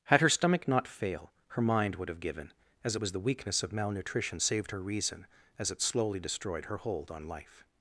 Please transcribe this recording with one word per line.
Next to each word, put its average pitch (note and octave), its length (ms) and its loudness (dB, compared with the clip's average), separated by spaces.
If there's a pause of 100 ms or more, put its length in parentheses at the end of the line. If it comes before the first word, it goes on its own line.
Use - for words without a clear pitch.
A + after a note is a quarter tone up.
Had C#3+ 160 8
her D#3+ 80 8
stomach F3 380 4
not B2+ 200 4
fail F2+ 440 -6 (180)
her - 120 -2
mind A2 340 4
would F2+ 140 -4
have E2+ 100 -8
given, D2+ 340 -6 (300)
as A2 120 0
it G#2+ 60 -2
was G2+ 120 -2
the F#2+ 80 -2
weakness A2+ 440 -2
of F#2+ 100 -6
malnutrition G#2 640 -2
saved G#2+ 320 0
her G2 120 -6
reason G2+ 460 -4 (320)
as F#2+ 120 -2
it F#2 100 -6
slowly G#2+ 380 0
destroyed E2 460 -4
her G#2 120 -4
hold F#2 340 -4
on D#2 160 -8
life. - 380 -12 (160)